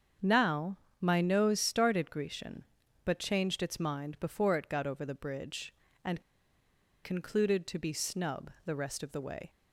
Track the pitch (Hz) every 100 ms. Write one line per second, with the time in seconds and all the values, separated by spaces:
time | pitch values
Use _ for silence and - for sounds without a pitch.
0 | _ _ 190 233 214 151 170 190 _ _
1 | 180 175 175 196 214 208 - - 233 196
2 | 156 151 143 - - - - _ _ _
3 | - 170 - 196 190 - 175 - 160 143
4 | 147 147 165 - 202 165 - 147 139 135
5 | 143 139 147 139 147 - - _ _ _
6 | 190 170 _ _ _ _ _ _ _ _
7 | - 180 - 214 208 196 175 175 156 151
8 | - 185 170 131 - - - 143 139 -
9 | 143 151 131 - - _ _